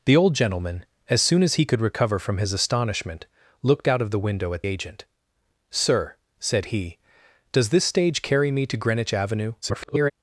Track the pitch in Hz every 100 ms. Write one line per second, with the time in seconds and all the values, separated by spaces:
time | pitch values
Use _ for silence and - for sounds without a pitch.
0 | - 143 190 143 113 90 87 87 - _
1 | - 127 - 175 175 - 151 117 110 -
2 | 117 101 - 98 101 98 - 123 117 101
3 | 90 82 - _ _ _ 127 143 - 127
4 | 110 104 104 98 90 87 101 98 87 104
5 | - _ _ _ _ _ _ - - 117
6 | 80 - _ _ - 110 - 107 87 -
7 | _ _ _ _ _ 135 110 170 - 202
8 | 175 156 - 139 143 139 135 120 113 113
9 | 113 101 98 107 110 113 - 104 - 147
10 | 143 _